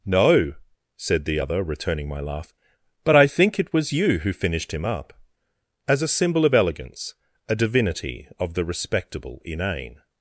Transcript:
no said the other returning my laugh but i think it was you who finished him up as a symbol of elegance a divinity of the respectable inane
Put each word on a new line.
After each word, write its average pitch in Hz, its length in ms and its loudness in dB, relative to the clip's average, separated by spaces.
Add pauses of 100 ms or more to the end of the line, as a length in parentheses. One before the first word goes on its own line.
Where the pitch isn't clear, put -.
no 98 500 4 (420)
said 78 280 0
the 78 140 0
other 78 240 -2
returning 76 460 -4
my 71 140 -8
laugh 73 340 -8 (480)
but 151 140 4
i 143 120 8
think 196 320 2
it 190 140 -4
was 160 200 0
you 147 260 0
who 95 120 -2
finished 82 400 -4
him 80 140 -6
up 95 340 -8 (680)
as 139 160 0
a 160 100 -4
symbol 165 320 2
of 135 80 4
elegance 82 640 0 (340)
a 110 60 0
divinity 110 720 0 (100)
of 87 140 -4
the 87 120 -2
respectable 82 760 -6
inane 78 600 -8 (180)